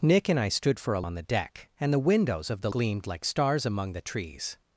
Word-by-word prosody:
Nick 180 +5 +6
and 170 -5 +4
I 105 -5 +1
stood 140 +7 +2
for 110 - -1
a 95 - -1
on 85 0 -6
the 85 - -7
deck, 80 - -3
and 145 0 0
the 140 - +4
windows 195 +5 +3
of 110 -5 -4
the 105 - -1
gleamed 105 -4 -1
like 85 -1 -7
stars 145 0 +2
among 100 -5 -2
the 90 -1 -8
trees. 80 -10 -6
115 Hz, 250 wpm, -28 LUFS, 95-145 Hz, -, Nick